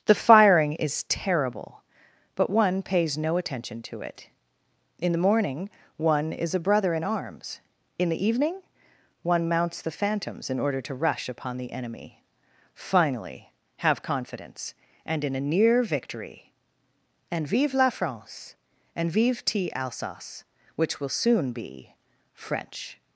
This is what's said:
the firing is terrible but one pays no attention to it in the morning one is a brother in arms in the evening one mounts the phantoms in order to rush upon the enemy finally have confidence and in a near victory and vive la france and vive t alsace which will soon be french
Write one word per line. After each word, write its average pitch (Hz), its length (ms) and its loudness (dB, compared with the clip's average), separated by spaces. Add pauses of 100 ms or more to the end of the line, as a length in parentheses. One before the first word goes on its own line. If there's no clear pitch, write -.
the 208 80 8
firing 190 580 8
is - 300 -2
terrible 135 800 -2 (520)
but - 140 2
one 190 320 2
pays 165 380 0
no 160 180 0
attention 120 460 -6
to 110 180 -10
it - 280 -12 (720)
in 175 120 0
the 170 80 2
morning 185 500 2 (280)
one 156 360 2
is 165 220 -2
a 180 40 2
brother 190 360 2
in 160 80 -2
arms 139 580 -8 (380)
in 175 100 2
the 165 160 0
evening 285 360 0 (600)
one 170 260 2
mounts 170 320 0
the 160 120 -4
phantoms 202 580 -4
in 131 100 -2
order 135 220 -2
to 131 140 -8
rush 139 340 -2
upon 127 280 -8
the 127 140 -8
enemy 113 520 -10 (500)
finally 127 760 -2 (260)
have - 240 2
confidence - 720 -8 (320)
and 156 180 -2
in 135 120 -2
a 135 60 -2
near 214 420 4
victory 123 640 -6 (800)
and 160 180 -2
vive 254 280 0
la 262 160 4
france - 640 -8 (400)
and 165 160 0
vive 233 340 2
t 190 280 -2
alsace - 720 -8 (300)
which - 240 -2
will 139 100 -4
soon 185 420 2
be 76 400 -10 (420)
french - 680 -8 (160)